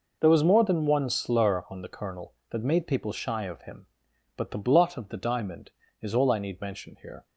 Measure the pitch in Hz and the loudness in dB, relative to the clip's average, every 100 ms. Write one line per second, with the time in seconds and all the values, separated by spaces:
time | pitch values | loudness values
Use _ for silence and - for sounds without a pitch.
0 | _ _ 160 160 160 214 214 165 151 147 | _ _ 4 6 6 4 4 2 2 2
1 | 135 - - 120 107 92 - 95 90 - | 0 -4 0 4 4 2 -4 -10 -10 -8
2 | 101 90 - _ _ 117 120 170 165 131 | -8 -8 -12 _ _ -4 0 0 0 -4
3 | 107 - - 113 95 85 - 98 - _ | -2 -6 -4 -4 -4 -8 -12 -16 -20 _
4 | _ _ _ - 117 110 110 151 175 - | _ _ _ -8 -6 -2 4 4 4 -2
5 | 104 104 117 120 101 87 - _ _ _ | -10 -6 -4 -2 -4 -8 -16 _ _ _
6 | 107 113 135 110 101 92 101 95 - - | -4 0 2 0 -2 -6 -8 -8 -14 -16
7 | 92 - _ | -16 -16 _